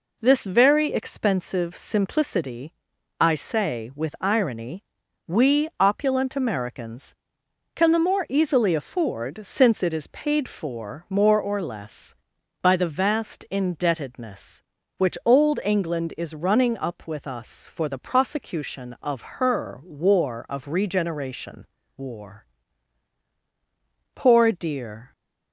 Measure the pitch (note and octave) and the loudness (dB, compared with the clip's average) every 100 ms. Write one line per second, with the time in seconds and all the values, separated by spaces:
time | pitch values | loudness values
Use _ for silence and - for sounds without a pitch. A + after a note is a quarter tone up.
0 | _ _ A3 C4+ G3 F#3 C4 D4+ D4+ G#3 | _ _ 4 4 4 4 6 4 2 -2
1 | - - G#3+ F#3+ - F#3 E3+ - - G#3+ | -4 -2 0 0 0 -2 -2 -6 -4 -2
2 | F#3+ - D4 F#3 C#3 A#2+ C#3+ _ _ _ | 0 0 0 -2 -4 -8 -12 _ _ _
3 | _ _ E3 D#3 - A3 F#3 A#2+ A2+ C#3 | _ _ 2 2 -2 -2 0 -2 -6 -4
4 | D3+ - G3 A3 E3 A2+ A#2 F3+ _ _ | -6 -2 -2 0 0 -4 -8 -10 _ _
5 | _ _ - F#3 C4+ C#4+ D4+ _ D4 - | _ _ -2 2 4 2 -2 _ 2 2
6 | C4+ C4 C4 C#4+ B3+ D3 B2 - A#2 A#2+ | 0 0 -2 -2 -2 -2 -4 -6 -10 -10
7 | - _ _ _ _ _ _ - E4 E4 | -14 _ _ _ _ _ _ 2 4 4
8 | E4+ G4 - C#4 D#4 C4+ G#3 D#3+ - - | 2 0 0 0 2 2 4 0 -2 -2
9 | D4 A#2 A#2+ F3 G3+ - B3 A3 F3 D#3 | 0 -2 -6 -8 -12 4 4 4 0 -2
10 | - - D4 D4+ C4 - D3 A#2 G#2 C#3 | -8 -8 -2 -2 -2 -8 -6 -6 -8 -10
11 | _ F#3+ G#3 G#3+ G3+ G3+ D#3 G#2+ G#2 - | _ 2 4 4 0 -4 -4 -8 -10 -14
12 | - _ _ _ _ _ F3+ F#3 E3+ D3 | -18 _ _ _ _ _ 4 4 2 0
13 | G3 A3 A3 - - G3 F#3 E3+ F3 E3 | 0 0 -4 -12 -6 -2 -2 0 0 0
14 | C3+ - A2+ G2 - - _ _ _ _ | -4 -8 -12 -12 -16 -18 _ _ _ _
15 | F#3 - A#3 C4 D4+ A#3+ - G#3 E3 E3+ | 0 2 4 6 6 2 0 0 0 -2
16 | E3 - E3 D3+ F3 A3+ B3 A#3 E3+ - | -2 -4 -6 -4 0 2 2 0 -4 -6
17 | - D3+ D3 B2 - - - - D#3 C3 | -8 -8 -6 -10 -10 -14 -14 -4 -4 -4
18 | - B3+ C4 D4 - E3 D3 - B2 B2 | 0 0 0 -6 -6 -8 -6 -10 -12 -8
19 | D3 C3+ - - B3+ G#3 G#2+ A2 E3+ C#3+ | -6 -6 -8 -2 0 0 -4 -12 -16 -2
20 | F3+ G3 C#3 A#2 - C#3 C#3+ E3+ G3+ F#3 | 2 4 2 -4 -6 -8 -4 -2 0 0
21 | E3+ D3+ C3 B2+ - - - _ _ - | -2 -4 -6 -8 -12 -14 -18 _ _ -12
22 | C3+ A2 G2+ G#2 _ _ _ _ _ _ | -10 -10 -12 -18 _ _ _ _ _ _
23 | _ _ _ _ _ _ _ _ _ _ | _ _ _ _ _ _ _ _ _ _
24 | _ - C4 A#3 A3+ F#3+ E3 C#3 A#2 A2 | _ 0 4 6 4 2 -4 -4 -6 -10
25 | B2+ _ _ _ _ | -16 _ _ _ _